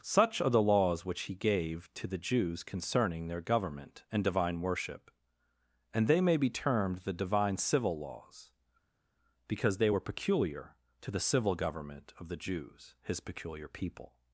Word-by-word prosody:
Such 220 +3 +4
are - - +3
the 115 -3 +6
laws 95 -5 +4
which 90 - -3
he 95 - -7
gave 85 -5 -1
to - - -7
the 95 - -4
Jews 90 -3 0
concerning 90 -2 -1
their 85 +1 -5
government 85 -9 -2
and 105 -2 +1
divine 90 -3 +1
worship; 90 +1 -4 0.8
and 110 0 +2
they 160 +4 +6
may 175 -3 +5
be 135 -4 +3
termed 105 -8 0
the 95 +1 -4
divine 100 +2 +1
civil - - +2
laws, 60 - -13 1.0
because 95 - +1
they 110 0 +4
were 100 -2 +3
peculiar - - -2 0.2
to - - -8
the - - -2
civil 105 -9 +3
government 75 -3 -6
of 85 -1 -14
the 85 - -6
Jews, 85 -6 -8
his - - -4
peculiar 75 -2 -10
people. - - -10
95 Hz, 165 wpm, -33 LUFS, 85-110 Hz, 1.0 s, the